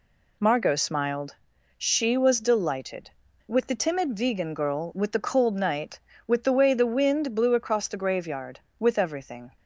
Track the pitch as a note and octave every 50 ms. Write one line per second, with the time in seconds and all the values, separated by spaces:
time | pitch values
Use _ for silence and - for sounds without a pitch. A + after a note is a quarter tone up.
0 | _ _ _ _ _ _ _ _ G#3 G#3+ A#3 B3 G#3 E3 C#3+ D3 - - D3+ D3
1 | C#3+ C#3+ C#3+ C#3+ C#3+ C#3+ - _ _ _ _ _ _ _ _ _ - - - -
2 | A#3 A3+ A#3+ C4 C4 C4 B3+ A3+ A3 A#3+ A#3+ A3 F3+ D#3 C3+ C3+ B2+ - A#2 -
3 | - - _ _ _ _ _ _ _ - A3 B3+ B3 - C4 - - D#4+ F4 F#4
4 | F#4 D4 A3 F#3+ A#3+ B3+ A3+ F#3 E3+ D#3+ D#3 D3+ D3 D3 C#3+ D3 E3 E3+ - F#3
5 | G3+ G#3 - A3 - - - C4+ B3 A#3 G3+ F#3+ G3 F3 D3 D3 D#3 - - -
6 | _ _ - - _ - A#3 A#3+ - C4+ B3+ C4 C4+ C4+ C4+ A3+ A#3+ A#3 A3+ C4
7 | C#4 C#4 C#4 D4+ D4+ C4+ G#3+ G#3+ A#3 B3 A#3+ A#3 - - A3 G#3 G3+ - - F#3+
8 | F#3+ F#3+ F#3+ F#3 E3 E3+ D3 C3+ C3 B2+ - - _ _ _ _ A3 A#3 A3+ G#3+
9 | F#3 D#3+ D3+ C#3 C3 - B2 A#2+ B2 - _ _ _